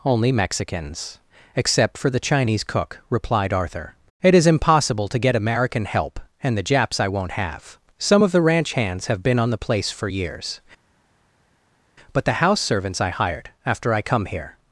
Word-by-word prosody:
"Only 125 -2 +2
Mexicans, 90 - -4 0.4
except - - +2
for 140 - 0
the 125 -1 -3
Chinese 115 - +1
cook," - - -5
replied 100 -3 -1
Arthur. 90 -4 -4 0.3
"It 185 0 +6
is 175 -3 +8
impossible 155 - +4
to 125 - -2
get 130 -2 +2
American 115 +1 0
help 100 - -3 0.2
and 125 -5 -1
the 100 - -3
Japs 140 +8 +1
I 100 - 0
won't 95 -2 -4
have. - - -7 0.2
Some 205 0 +5
of 210 - +5
the 175 -1 +4
ranch 160 -2 +2
hands 95 -7 -3
have 110 -7 -2
been 125 -2 +3
on 115 +1 +1
the 110 - -2
place 105 -3 -2
for 105 - -6
years, 95 -3 -6 1.5
but - - 0
the - - +2
house 195 +5 +3
servants 100 -2 -1
I - - 0
hired - - -3 0.2
after - - -1
I - - 0
come - - 0
here." - - -10
115 Hz, 180 wpm, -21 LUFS, 100-140 Hz, 1.5 s, is